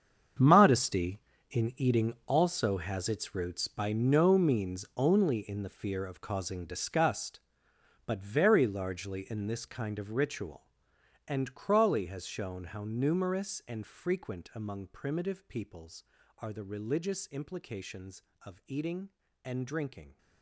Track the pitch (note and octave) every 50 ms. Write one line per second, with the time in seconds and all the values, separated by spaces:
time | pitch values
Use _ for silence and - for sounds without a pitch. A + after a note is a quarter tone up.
0 | _ _ _ _ _ _ _ - B2+ C#3+ E3+ G3+ G#3 E3 B2 - - - - F#2+
1 | F2 F2+ G2 - _ _ _ _ _ _ - B2 A2+ A#2 - - C3+ B2+ B2 A2+
2 | A2 A2+ A#2 _ _ - C3 D3+ F3 E3+ - - - G#2 G2 F#2 E2+ F#2+ G2 F#2+
3 | F#2 - A2 - - - - F#2+ F2 F2+ F2+ - - - _ - G#2 G#2 G#2+ A2
4 | A#2+ C3 C#3+ D3+ E3+ F#3 F#3+ F#3+ F3+ D#3 B2+ G#2+ G2 F2+ F#2 F#2 G2 - _ -
5 | C3 D#3 F#3+ G#3+ G3+ D#3+ B2 A2 G2+ - G2+ G#2 G2+ F#2+ - - - G2+ F#2+ F#2
6 | F#2+ F#2 F2+ - - - G#2 F#2+ F#2 - F#2+ F2+ F2 E2+ F2+ - - - - D#3
7 | D#3+ D3 G#2 - - - - - _ _ _ _ _ _ _ _ _ _ _ _
8 | _ - A2+ G2 F#2+ G2+ G#2+ C#3+ F3 G#3+ A3+ F3 C3+ G#2+ F#2+ G2 F#2 F#2 F#2+ F2+
9 | - G2+ F#2+ F#2+ F#2+ - A2+ G#2+ G2+ G#2 A2+ A#2 - _ - - A#2 G#2+ G#2 G2+
10 | G2+ G2+ A2 B2+ D3 C#3+ - - G2+ D#2+ C#2+ - _ _ _ _ _ _ _ _
11 | _ _ _ _ _ - C#3+ C3+ C3+ B2+ - - - - G3+ G#3+ A3+ G#3 D3+ A2
12 | F#2 E2+ G2 F#2 - - - - G2+ F#2 F#2 F#2 F2+ E2+ - G#2+ G#2 G#2+ A2 A#2+
13 | C3+ D3 E3+ F#3 F#3 F3+ F#3 F#3+ G3 - - - _ - A#2+ A2 G#2 - - -
14 | - F3 F#3 F#3 - - G2+ F2 E2+ - - A2+ G#2+ G#2 G2+ G2 G2 - - -
15 | - C#3 D3+ E3+ F3 G3 F#3+ - _ _ - B2 G2 _ - E2+ D#2+ E2 - -
16 | _ _ _ _ _ _ _ _ - A2 G#2 A2 G2+ F#2+ G#2 G#2 G#2+ A2 C#3 E3
17 | E3 G3 G3 F#3 - - C#3 C#3 D3 - F3+ F3 - - A#2 G2 F#2+ - - F#2+
18 | F#2+ F#2+ F#2 - _ _ _ _ - G2+ F#2 - _ _ C3+ C#3+ D3+ E3+ E3+ F#3
19 | G3 F#3+ _ _ _ _ _ _ _ C3 B2 B2+ B2+ B2 C#3+ E3 D3+ C3 - -
20 | D2+ C#2 - _ _ _ _ _